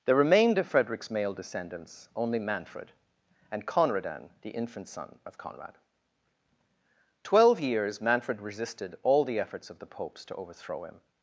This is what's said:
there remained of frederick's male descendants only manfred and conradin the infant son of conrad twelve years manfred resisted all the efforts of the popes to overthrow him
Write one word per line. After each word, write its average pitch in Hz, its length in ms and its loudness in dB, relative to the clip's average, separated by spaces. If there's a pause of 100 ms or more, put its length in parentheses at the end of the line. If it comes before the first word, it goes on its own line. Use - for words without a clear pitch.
there 131 100 6
remained 185 420 6
of 190 100 0
frederick's 117 440 0
male 104 220 -2
descendants 90 800 -10
only 117 240 -2
manfred 101 520 -6 (600)
and 110 160 -6
conradin 95 640 -2 (140)
the 110 80 -10
infant 117 360 -8
son - 400 -14
of - 100 -16
conrad - 360 -14 (1500)
twelve 226 340 6
years 110 420 0
manfred 117 400 0
resisted 104 640 -8
all 139 220 4
the 117 160 -2
efforts - 280 -8
of 82 100 -16
the 87 80 -14
popes - 400 -12
to - 80 -10
overthrow 87 500 -10
him - 160 -18 (220)